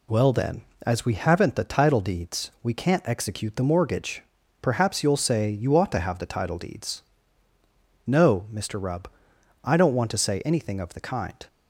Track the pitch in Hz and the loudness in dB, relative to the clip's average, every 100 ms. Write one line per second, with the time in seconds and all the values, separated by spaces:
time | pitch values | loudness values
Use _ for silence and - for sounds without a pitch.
0 | - 110 135 110 92 82 - _ - 113 | 0 4 4 2 -2 -8 -14 _ -2 0
1 | - 104 160 175 180 - 98 - 151 123 | 0 0 2 4 4 0 -2 2 4 4
2 | 95 87 85 - - _ 117 117 175 185 | 0 -4 -6 -8 -10 _ -6 -2 0 0
3 | - 117 - - 110 - 131 165 147 90 | -2 -4 -6 -6 -6 -2 0 2 0 -4
4 | - - _ _ _ _ 131 117 190 - | -6 -12 _ _ _ _ -2 2 0 2
5 | 147 143 - 113 107 104 123 156 196 98 | 0 2 2 0 0 -2 2 2 4 -2
6 | 85 90 - 98 90 87 - - - - | -2 -6 -8 -6 -6 -6 -10 -12 -10 -12
7 | _ _ _ _ _ _ _ _ _ _ | _ _ _ _ _ _ _ _ _ _
8 | - 143 170 95 104 107 - 104 95 87 | 0 4 6 4 -2 -10 -8 -6 -6 -8
9 | - _ _ _ _ _ - 165 175 123 | -12 _ _ _ _ _ 0 4 4 4
10 | 113 113 - 98 - 165 - 98 87 - | 0 -2 -2 -2 0 -2 -2 -6 -6 -10
11 | - 123 87 - - _ | -8 -6 -6 -12 -20 _